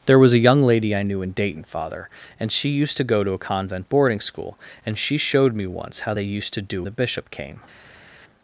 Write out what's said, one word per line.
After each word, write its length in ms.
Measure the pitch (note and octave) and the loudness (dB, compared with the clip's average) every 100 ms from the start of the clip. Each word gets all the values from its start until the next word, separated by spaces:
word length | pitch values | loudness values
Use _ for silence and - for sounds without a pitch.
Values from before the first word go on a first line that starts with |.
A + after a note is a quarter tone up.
| - | 6
"There 100 | C3+ | 8
was 160 | C3 | 8
a 60 | A#2+ | 8
young 240 | A#2+ C#3+ | 6 6
lady 320 | C3 A2+ G#2+ | 6 4 2
I 80 | G2+ | 0
knew 180 | G2+ G2 | -2 -4
in 100 | F#2 | -4
Dayton, 300 | F#2 G2+ D#2 | -4 -4 -4
Father, 480 | - E2 D#2+ E2+ E2+ - - - | -10 -8 -8 -10 -14 -20 -20 -8
and 120 | A2 | -4
she 180 | - C#3+ | -2 -2
used 280 | C#3+ D3 - | -2 -2 -2
to 60 | |
go 200 | B2+ G#2+ | 0 0
to 100 | G2+ | 0
a 120 | F#2+ | -4
convent 420 | - G2 F#2+ F#2 F#2 | -4 -4 -4 -8 -2
boarding 300 | C#3 C3+ G#2 | 2 2 0
school, 380 | - - G1+ - - - | -6 -10 -14 -14 -20 -12
and 140 | - G#2+ | -8 -4
she 200 | - D3 | -2 -2
showed 360 | - C#3 C3+ | 0 4 2
me 140 | A2 F#2 | 0 -6
once 340 | F2 - - | -8 -10 -8
how 140 | - | -6
they 160 | G#2+ G2+ | -4 -4
used 240 | G2+ - | -4 -6
to 80 | - | -8
do 260 | G2+ F#2+ | -6 -6
the 80 | F#2 | -6
Bishop 400 | - A#2+ - - | -4 -4 -4 -10
came." 300 | - C#2+ - - - - - - - - _ | -14 -14 -16 -20 -20 -20 -20 -20 -20 -20 _